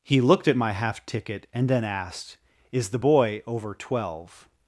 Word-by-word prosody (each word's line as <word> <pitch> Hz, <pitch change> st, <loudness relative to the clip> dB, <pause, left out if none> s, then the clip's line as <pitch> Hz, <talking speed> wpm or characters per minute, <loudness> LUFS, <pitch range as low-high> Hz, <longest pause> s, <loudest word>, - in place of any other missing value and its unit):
He 135 Hz, -2 st, +4 dB
looked 180 Hz, +8 st, +5 dB
at 150 Hz, -, +6 dB
my 115 Hz, -3 st, +1 dB
half 110 Hz, +2 st, -4 dB
ticket 110 Hz, -3 st, -7 dB
and 125 Hz, +2 st, 0 dB
then 125 Hz, -3 st, +2 dB
asked: 95 Hz, -4 st, -7 dB, 0.3 s
"Is 125 Hz, -1 st, -2 dB
the 130 Hz, -, -3 dB
boy 115 Hz, -5 st, +4 dB
over 110 Hz, -3 st, -6 dB
twelve?" 85 Hz, -2 st, -7 dB
115 Hz, 180 wpm, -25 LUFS, 105-130 Hz, 0.3 s, at